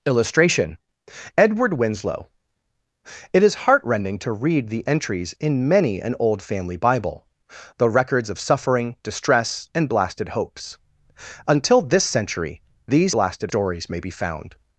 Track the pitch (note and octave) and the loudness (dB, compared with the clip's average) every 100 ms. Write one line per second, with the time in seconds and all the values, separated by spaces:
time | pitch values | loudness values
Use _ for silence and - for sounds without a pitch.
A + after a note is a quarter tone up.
0 | - A#2+ A2+ - E3+ D#3 E2 D#2+ _ _ | 2 2 2 4 4 2 -2 -6 _ _
1 | - - - - G#3+ G#3+ B3 D3 A2+ G#2+ | -20 -20 -4 4 4 4 -2 0 -2 -2
2 | G2 - - _ _ _ _ _ _ _ | -6 -6 -12 _ _ _ _ _ _ _
3 | - - - F#3 G#3 - - C4 A#2 A2 | -20 -20 0 4 4 4 2 2 2 -2
4 | F#2+ G2+ B2 G#2 C#3+ D#3+ A2 A2 - D3+ | -2 -4 -6 -2 0 0 -2 -6 -2 -2
5 | - F#2+ F2 - D3+ C3+ C3 G3 D3 F#2+ | -2 -6 -6 -4 -2 0 2 2 2 -2
6 | A2+ B2 A#2 G#2 - G2 F2+ F2+ A#2+ B2+ | -6 -2 0 -2 -4 -6 -6 0 0 0
7 | F2+ D2+ _ _ _ - - - A#2+ A#2 | -4 -8 _ _ _ -20 -20 0 2 2
8 | B2+ B2+ G#2+ F#2+ - B2 - B2+ A#2+ A#2 | 2 -2 -2 -8 0 0 2 0 -2 -8
9 | - - - B2 A2+ - - E3 C#3+ A2+ | -12 -6 2 2 2 -8 -6 -4 0 0
10 | F#2 - G#2+ A2 F#2+ - - - _ _ | 0 -4 -6 -6 -6 -10 -16 -18 _ _
11 | _ _ - - - D3 - B3 C#3 F3 | _ _ -20 -8 0 0 4 2 4 0
12 | - B2 G2+ - D#2+ - _ _ - C#3 | 2 -2 -2 -4 -6 -8 _ _ 0 2
13 | F#3 A#2 F#2 - G#2 G#2+ G2 E2+ - F2 | 4 2 0 -2 -4 -2 -2 -4 -6 -8
14 | F#2 - F2+ D#2 D#2 _ _ | -8 -6 -6 -6 -12 _ _